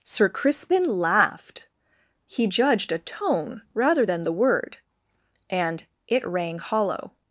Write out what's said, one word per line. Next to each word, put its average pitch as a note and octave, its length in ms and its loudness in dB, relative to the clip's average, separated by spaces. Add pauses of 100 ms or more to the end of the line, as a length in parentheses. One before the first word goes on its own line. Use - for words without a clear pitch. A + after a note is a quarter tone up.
Sir - 260 2
Crispin D4 680 0
laughed. - 680 0 (560)
He A#3 220 0
judged A3+ 460 0
a E3 80 -2
tone A3 640 -4 (100)
rather C4+ 320 2
than F3 200 0
the E3 100 -2
word, G3+ 460 0 (720)
and E3 340 -2 (220)
it B3 200 0
rang E3+ 320 -4
hollow. G#3 540 -2 (180)